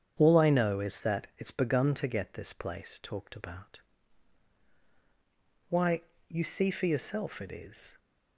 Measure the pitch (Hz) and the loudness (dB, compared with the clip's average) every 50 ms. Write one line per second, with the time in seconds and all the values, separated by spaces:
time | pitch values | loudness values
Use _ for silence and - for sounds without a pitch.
0 | _ _ _ - 156 156 170 165 156 151 143 131 113 104 98 98 101 101 - - | _ _ _ 6 6 8 8 8 8 6 6 4 4 2 0 -2 -4 -4 -6 -2
1 | - 110 101 98 - - _ - - - - - 131 117 135 127 135 147 139 - | -2 0 0 0 -4 -10 _ -14 -14 -10 -2 -2 0 2 2 2 2 2 0 0
2 | - 127 117 104 92 - - - 101 - - _ - 95 85 90 - - - - | -4 -2 -2 -4 -4 -4 -10 -10 -10 -10 -10 _ -8 -8 -8 -8 -12 -14 -16 -16
3 | - - 110 98 - - - 104 - - 87 92 95 _ - - _ _ _ _ | -12 -10 -10 -10 -10 -12 -16 -12 -12 -10 -12 -12 -14 _ -20 -20 _ _ _ _
4 | _ _ - - _ _ _ _ _ _ _ _ _ _ _ _ _ _ _ _ | _ _ -20 -20 _ _ _ _ _ _ _ _ _ _ _ _ _ _ _ _
5 | _ _ _ _ _ _ _ _ _ _ _ _ _ _ 175 175 180 170 170 165 | _ _ _ _ _ _ _ _ _ _ _ _ _ _ 0 2 2 2 0 0
6 | - _ _ _ _ _ 160 165 160 - - - 196 190 - - - 175 156 131 | -4 _ _ _ _ _ -4 -4 -4 -4 -2 0 0 -2 0 -2 0 0 0 0
7 | - - - 214 202 - - - 101 90 80 87 87 - - - - - - _ | 0 -2 -4 -4 -6 -6 -8 -10 -10 -10 -10 -12 -12 -14 -16 -14 -16 -16 -16 _
8 | _ _ _ _ _ _ _ | _ _ _ _ _ _ _